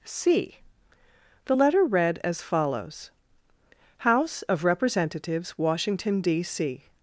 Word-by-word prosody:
C". 350 +2 0 0.8
The 265 - +2
letter 285 +8 +5
read 170 - +2
as 175 -1 -3
follows: 155 -2 -3 0.9
HOUSE 255 +7 +2
OF 185 -4 -1
REPRESENTATIVES 175 -5 -1
WASHINGTON, 190 +5 -1
D 175 -1 0
C 145 -7 -5
175 Hz, 105 wpm, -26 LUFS, 165-240 Hz, 0.9 s, letter